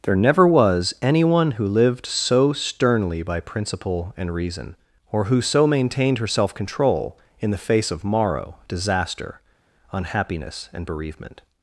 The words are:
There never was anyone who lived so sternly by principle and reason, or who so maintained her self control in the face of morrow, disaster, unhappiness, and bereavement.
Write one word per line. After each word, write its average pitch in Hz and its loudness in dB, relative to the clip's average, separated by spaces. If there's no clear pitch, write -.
There 98 2
never 147 6
was 101 4
anyone 165 4
who 107 -2
lived 120 2
so 135 2
sternly 107 0
by 85 -4
principle 92 -6
and 87 -6
reason, 85 -6
or 107 0
who 123 2
so 151 2
maintained 135 0
her 113 -4
self 101 0
control 101 -2
in 107 -2
the 101 -4
face 110 0
of 85 -8
morrow, 101 -2
disaster, 92 -4
unhappiness, 90 -6
and 87 -8
bereavement. 78 -10